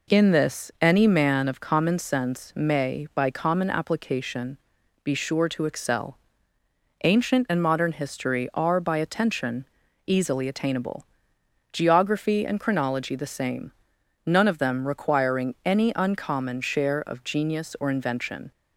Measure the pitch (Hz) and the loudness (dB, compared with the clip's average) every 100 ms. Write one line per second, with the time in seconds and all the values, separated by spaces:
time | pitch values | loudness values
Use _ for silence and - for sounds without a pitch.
0 | _ 208 202 160 135 - - _ 165 190 | _ 6 8 6 4 -2 -14 _ 4 6
1 | 220 170 143 135 135 131 - 156 165 175 | 6 6 4 2 0 -4 0 0 2 -2
2 | - 139 127 127 - - 151 147 131 139 | -2 -2 -2 -6 -10 -4 0 0 -2 -4
3 | 147 - 135 - 160 175 190 - - 160 | -6 -2 -2 0 -2 0 0 -2 -2 -4
4 | - 131 - 123 123 139 _ _ _ _ | -2 -4 -4 -8 -8 -10 _ _ _ _
5 | - 139 - 160 165 - 156 - - 117 | -4 -4 -2 0 0 -2 -6 -4 -2 -2
6 | - - _ _ _ _ _ _ _ _ | -4 -16 _ _ _ _ _ _ _ _
7 | 160 220 240 254 240 175 160 160 170 160 | 2 2 4 0 2 0 2 2 0 -2
8 | 143 - 131 127 123 - 160 180 170 160 | -8 -6 -4 -2 -2 -2 0 0 0 -2
9 | 156 - 226 - 123 120 - _ _ _ | -2 -2 -2 -2 -6 -6 -10 _ _ _
10 | - 190 175 135 131 - 135 131 - - | -2 0 0 -2 -4 -4 -4 -2 -4 -10
11 | - _ _ _ _ _ _ - 165 170 | -16 _ _ _ _ _ _ 0 6 6
12 | 196 214 - 208 - 208 - 190 135 135 | 4 0 0 -2 -2 -4 -2 0 0 -2
13 | 131 131 135 - 127 123 - _ _ _ | -4 -6 -8 -6 -6 -4 -10 _ _ _
14 | _ _ - 180 208 165 131 127 135 143 | _ _ 2 4 4 2 -2 -2 -4 -4
15 | - 143 131 131 127 - 180 202 226 - | 2 2 2 0 -2 -4 0 2 2 0
16 | 190 196 - 139 131 123 127 151 139 143 | -2 -2 -4 -4 -4 -6 -4 -2 0 -2
17 | - 123 - 151 156 156 165 - 139 135 | -4 -10 -4 -2 -2 -4 -6 -6 -2 -2
18 | 123 120 - 80 - _ _ | -2 -4 -6 -10 -12 _ _